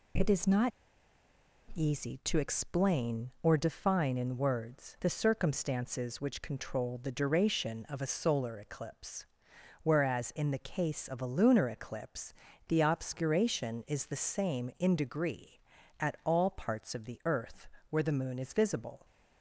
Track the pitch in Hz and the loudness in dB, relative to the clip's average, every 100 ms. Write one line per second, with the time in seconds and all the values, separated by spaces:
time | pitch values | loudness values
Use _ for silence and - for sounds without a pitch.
0 | _ - 190 190 190 196 254 _ _ _ | _ 4 4 4 4 4 2 _ _ _
1 | _ _ _ _ _ _ - - 156 147 | _ _ _ _ _ _ -10 -2 -2 -2
2 | 120 127 - - 165 - - 170 196 156 | -6 -6 0 2 2 -4 -2 2 2 2
3 | 117 113 123 _ 170 156 160 - 196 190 | 0 -2 -6 _ 4 4 2 0 0 2
4 | 139 127 123 123 139 123 113 131 - - | 2 0 -2 0 0 0 -4 -14 -20 -4
5 | 180 - 220 220 160 139 - 127 123 - | -4 2 0 2 0 0 -2 -2 -2 -4
6 | 123 - 139 - - 139 - 135 123 123 | -6 -4 -6 -6 -8 -8 -2 -2 -2 -4
7 | 131 123 143 160 214 - 117 113 - 139 | -6 -2 0 2 2 0 -4 -8 -8 -6
8 | 135 - 170 143 123 110 104 - 113 - | -6 -2 2 2 0 -8 -14 -12 -12 -12
9 | - - - _ _ - - - 156 156 | -16 -16 -18 _ _ -20 -20 -4 2 4
10 | 135 123 120 - 147 139 - - 165 147 | 4 0 -4 -2 -2 -2 -4 -2 -2 -2
11 | - 123 127 131 233 240 127 107 - 110 | -8 -6 -4 4 6 6 4 -4 -10 -10
12 | - - - - - - - 165 151 165 | -10 -14 -16 -18 -20 -20 0 2 4 2
13 | - - 160 156 233 - 117 117 - 143 | -4 -2 2 2 2 0 -4 -6 -4 -6
14 | - 139 - - 196 131 123 - 185 165 | -4 -6 -4 -2 -2 -2 -4 0 2 2
15 | 135 147 170 113 - _ _ - - _ | 0 -2 -4 -4 -14 _ _ -20 -20 _
16 | 151 - - 165 190 - - 110 - 123 | -4 -2 0 2 2 -2 -4 -4 -6 -10
17 | 110 113 165 139 113 - - - - 156 | -10 -6 0 0 -2 -16 -18 -20 -4 -2
18 | 151 143 131 127 131 - 214 123 117 - | 0 0 -2 -4 -2 0 2 0 -6 -16
19 | - _ _ _ | -20 _ _ _